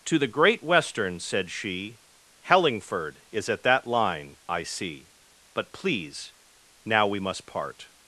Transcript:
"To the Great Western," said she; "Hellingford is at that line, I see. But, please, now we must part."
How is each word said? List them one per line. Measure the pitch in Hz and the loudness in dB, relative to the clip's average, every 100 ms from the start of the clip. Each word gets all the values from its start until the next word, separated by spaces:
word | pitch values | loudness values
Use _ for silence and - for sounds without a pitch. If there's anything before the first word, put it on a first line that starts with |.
"To | - 160 | 2 2
the | 135 | 2
Great | 123 165 117 | 4 4 4
Western," | 156 175 - - 95 87 | 4 4 4 -2 -2 -4
said | - 107 87 | -2 -2 -2
she; | - 104 92 104 113 _ _ _ _ | -6 -6 -6 -8 -14 _ _ _ _
"Hellingford | - 180 165 110 - 95 78 - - | 4 6 6 0 -4 -4 -4 -10 -8
is | 110 101 | -6 -2
at | 104 | 0
that | 127 131 120 | 2 2 2
line, | 120 104 80 71 71 - | 0 2 -2 -10 -16 -6
I | 85 | -6
see. | 82 - 92 69 67 _ _ _ _ | -6 -8 -8 -10 -18 _ _ _ _
But, | - 104 | -8 -8
please, | - 196 120 76 - - _ _ _ _ _ | -6 -4 -4 -6 -12 -16 _ _ _ _ _
now | 107 110 | 0 2
we | 104 101 | 2 0
must | 95 92 | -4 -6
part." | - 87 71 - - _ | -8 -8 -8 -10 -20 _